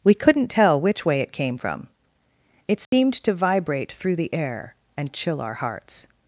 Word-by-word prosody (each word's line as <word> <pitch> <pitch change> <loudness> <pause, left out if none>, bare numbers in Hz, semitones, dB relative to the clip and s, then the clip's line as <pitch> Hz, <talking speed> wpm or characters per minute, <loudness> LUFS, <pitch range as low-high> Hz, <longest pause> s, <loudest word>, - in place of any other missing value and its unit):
We 205 - +8
couldn't 290 +2 +4
tell 200 - +5
which 200 -1 0
way 150 -4 +2
it 135 - -3
came 130 -2 -4
from; - - -7 0.8
it 210 - +1
seemed 260 +1 +4
to 220 -3 +1
vibrate 185 -7 -1
through 185 -1 -2
the 165 -1 -4
air 125 -5 -6 0.2
and 145 -1 -6
chill 165 -1 -3
our 110 -1 -6
hearts. - - -4
170 Hz, 180 wpm, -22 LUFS, 140-205 Hz, 0.8 s, We